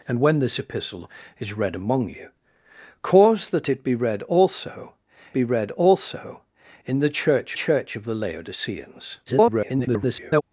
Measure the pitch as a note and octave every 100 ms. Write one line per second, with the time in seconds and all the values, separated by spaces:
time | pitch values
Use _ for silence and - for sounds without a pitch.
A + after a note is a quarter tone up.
0 | - A#2+ C#3+ D#3 B2 - - A#2 - F#2
1 | F2 - - _ G#2+ G#2 G2+ F#2 G2+ C3+
2 | G2 D#2+ - _ _ _ _ - - _
3 | - F#3 G#3 A3 - E3 - C3+ C3+ A#2+
4 | A#2+ G#2 - F3 F#3 - - - - _
5 | _ _ - C3 A#2+ A#2+ G#2 - F3+ F#3+
6 | - - - - _ _ _ - - C3+
7 | D3 - - C3 - - - C#3+ - A2
8 | G#2+ A2 G#2 D#2+ E2 - - F2 C2 -
9 | - - - C3 A3+ G#2+ G#2 C3+ B2+ A2
10 | B2 - - D3+ -